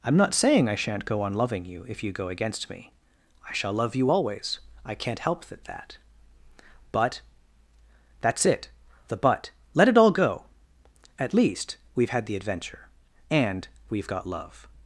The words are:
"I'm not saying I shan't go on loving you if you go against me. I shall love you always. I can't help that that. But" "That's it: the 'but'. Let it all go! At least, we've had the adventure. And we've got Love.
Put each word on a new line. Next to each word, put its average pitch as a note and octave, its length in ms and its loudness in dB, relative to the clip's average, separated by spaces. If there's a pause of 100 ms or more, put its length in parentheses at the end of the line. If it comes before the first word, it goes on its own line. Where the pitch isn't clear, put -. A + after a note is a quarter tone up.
"I'm C3+ 140 2
not G3 160 4
saying A#3+ 340 4
I G#2 80 -2
shan't G2+ 300 -4
go G#2+ 160 -2
on G2+ 120 -2
loving A2 320 -2
you F2+ 220 -14
if A2 160 -10
you G#2 80 -4
go F#2 160 -6
against G2 420 -6
me. - 220 -16 (560)
I - 60 -12
shall G2 200 -4
love A2+ 220 -2
you C3 140 2
always. C#3 520 -2 (260)
I A2 100 -8
can't A2+ 240 -6
help E3 280 -4
that - 180 -18
that. - 320 -14 (960)
But" A#2 300 0 (1000)
"That's - 240 0
it: - 240 2 (400)
the A2 80 -4
'but'. - 340 2 (220)
Let G3 160 6
it A#3 80 6
all A3 140 10
go! C#3+ 340 0 (760)
At B2+ 140 -2
least, F3+ 420 2 (200)
we've B2 200 0
had A#2 120 -2
the G#2 100 -4
adventure. - 500 -6 (420)
And G#2+ 380 0 (220)
we've G#2 200 -4
got F#2 200 -6
Love. - 420 -10 (160)